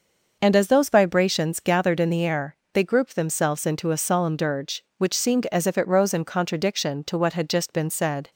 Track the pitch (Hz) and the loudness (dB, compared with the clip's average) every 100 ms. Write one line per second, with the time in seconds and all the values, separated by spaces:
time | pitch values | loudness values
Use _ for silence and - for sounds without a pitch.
0 | _ _ _ _ 202 202 196 277 285 214 | _ _ _ _ 4 4 4 2 6 4
1 | 185 180 185 - 160 165 - 175 185 170 | 4 2 0 0 -2 -2 0 2 2 0
2 | 170 170 170 156 143 _ _ 196 180 240 | 0 0 -2 -2 -6 _ _ -2 2 0
3 | 262 - 160 - 156 151 165 156 165 156 | 0 -4 -4 0 -2 0 -4 -2 -2 -2
4 | - 180 170 151 156 139 139 - _ _ | 0 0 0 -2 -2 -4 -6 -12 _ _
5 | 185 - 247 247 - 175 180 185 180 185 | -2 0 0 0 0 -2 0 -2 2 2
6 | 196 175 160 185 175 160 190 - 156 143 | 2 -2 -2 -4 -2 -2 -2 -2 -4 -4
7 | 147 170 170 165 160 175 - 165 156 - | -6 -2 -2 -2 -2 -2 -2 -4 -4 -2
8 | 160 143 147 | -4 -4 -8